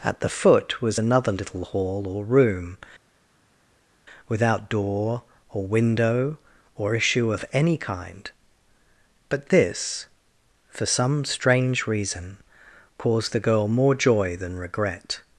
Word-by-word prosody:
At - - -3
the - - -1
foot - - +4
was 110 -2 0
another 115 +1 +2
little 95 -2 -7
hall 95 +1 -4
or 100 +2 -6
room, 100 -7 +2 1.5
without 110 -2 0
door 105 +3 -2 0.3
or 100 -4 -6
window 115 +6 +1 0.4
or 105 +2 -2
issue 115 0 +2
of 105 - -3
any 160 +5 +2
kind; 95 -9 -9 1.0
but - - -4
this, - - +2 0.6
for - - -6
some 140 +3 +1
strange 130 -1 +2
reason, 100 -3 -4 0.6
caused 115 -2 0
the 120 - 0
girl 110 -1 +2
more 130 +5 +3
joy 105 -9 +2
than 90 0 -9
regret. 90 +1 -5
110 Hz, 120 wpm, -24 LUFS, 100-120 Hz, 1.5 s, foot